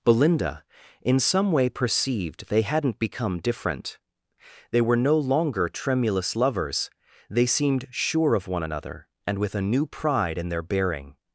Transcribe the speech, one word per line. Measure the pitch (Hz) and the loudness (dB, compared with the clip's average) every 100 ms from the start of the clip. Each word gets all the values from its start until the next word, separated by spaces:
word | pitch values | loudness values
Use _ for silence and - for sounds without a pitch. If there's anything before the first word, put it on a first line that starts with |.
Belinda | - 113 151 160 82 73 _ - - _ | 4 4 4 2 0 -6 _ -20 -20 _
in | - 131 | 0 2
some | - 190 202 | 2 0 2
way | 156 127 | 2 0
perceived | - 123 - - 117 85 - - | 0 -2 0 -2 -2 -4 -6 0
they | 107 | 0
hadn't | 101 151 147 107 | 2 0 0 0
become | 110 - 110 87 | -4 -2 -2 0
different. | 120 117 - 69 - - _ _ _ _ - - _ | -2 -2 -4 -4 -8 -16 _ _ _ _ -20 -20 _
They | 120 | 2
were | 117 120 | 4 4
no | 131 156 | 4 2
longer | 135 139 165 113 85 | 2 2 2 0 -2
tremulous | - - 127 117 95 - | -2 -2 0 2 0 -2
lovers; | 113 131 110 73 - - _ _ _ _ | 0 0 0 -4 -4 -8 _ _ _ _
they | 107 | 0
seemed | 123 - 143 135 127 | 0 2 0 0 -4
sure | - - 160 160 | -6 -2 0 2
of | 110 92 | 0 0
one | 90 | -4
another | 80 76 73 78 - _ | -2 -6 -8 -14 -16 _
and | - 98 | -6 -2
with | 101 | -2
a | 104 | -2
new | 98 127 | 0 0
pride | 151 - 156 131 90 82 | -2 -2 -2 0 0 -2
in | 87 | -4
their | 85 | -4
bearing. | 82 98 95 76 69 - _ | -2 0 0 -2 -10 -20 _